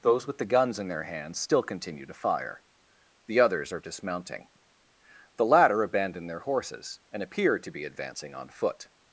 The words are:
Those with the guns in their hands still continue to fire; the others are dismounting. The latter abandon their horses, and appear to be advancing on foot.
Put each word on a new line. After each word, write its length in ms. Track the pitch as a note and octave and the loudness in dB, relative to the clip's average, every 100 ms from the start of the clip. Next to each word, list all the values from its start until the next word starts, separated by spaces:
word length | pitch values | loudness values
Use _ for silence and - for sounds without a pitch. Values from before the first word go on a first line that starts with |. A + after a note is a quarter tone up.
Those 240 | A#2+ B2 C#3+ | 4 4 0
with 100 | - | -6
the 80 | |
guns 340 | G#2+ B2 B2+ G#2 | 2 4 4 -2
in 80 | F#2+ | -4
their 160 | D#2+ | -6
hands 360 | D#2+ E2 D2+ F2 | -6 -8 -8 -8
still 240 | - C#3+ | 2 2
continue 420 | - F#2+ F2+ D2 | 2 -8 -8 -10
to 80 | C#2 | -14
fire; 500 | - G#2+ D#2 A#1+ - _ _ _ _ _ _ - | -4 -2 0 -4 -12 _ _ _ _ _ _ 0
the 120 | A2 | 4
others 320 | A#2+ F2 C#2 | 6 4 -4
are 80 | F2 | -8
dismounting. 720 | E2+ - F#2+ F2 F2+ A1+ - _ _ _ _ _ _ - _ - | -8 -10 -6 -6 -8 -12 -14 _ _ _ _ _ _ -20 _ -2
The 80 | |
latter 380 | A2+ D#3 D3 G#2+ | 6 8 8 4
abandon 440 | G#2 G2+ G2 F2 E2+ | 2 0 -2 -4 -8
their 140 | E2+ | -8
horses, 600 | - C3+ - A#1+ - - _ | -2 -2 -4 -12 -14 -16 _
and 100 | G#2+ | -8
appear 380 | F#2 - F#3+ G2+ | -6 0 2 2
to 120 | F#2+ | -4
be 120 | D2 | -10
advancing 500 | D2 C2+ C2+ A#1+ D2 | -10 -8 -10 -10 -12
on 160 | C2+ C2 | -12 -14
foot. 400 | - G#2 - - _ _ | -2 -2 -2 -16 _ _